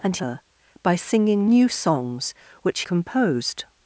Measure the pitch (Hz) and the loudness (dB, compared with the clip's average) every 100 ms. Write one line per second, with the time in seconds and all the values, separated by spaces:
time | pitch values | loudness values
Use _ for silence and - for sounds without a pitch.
0 | 196 180 127 127 _ _ _ _ 185 175 | -2 -2 -6 -8 _ _ _ _ 0 0
1 | - 226 214 208 202 240 247 - 180 147 | 0 0 2 2 4 4 4 2 0 0
2 | 123 123 - - - - - - - 175 | -2 -8 -10 -12 -20 -6 -4 -4 -2 -2
3 | 170 262 220 123 - - - _ | -2 0 0 0 -4 -10 -16 _